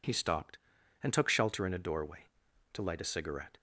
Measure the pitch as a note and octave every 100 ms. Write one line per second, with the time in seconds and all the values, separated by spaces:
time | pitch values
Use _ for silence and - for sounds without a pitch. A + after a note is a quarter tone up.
0 | - A2+ - D#2+ - - _ _ _ _
1 | - D3+ C#3+ - A2 - F#2+ F#2 E2+ D#2+
2 | D2+ - - _ _ _ _ - F#2+ E2+
3 | E2+ - D#2 C#2 - -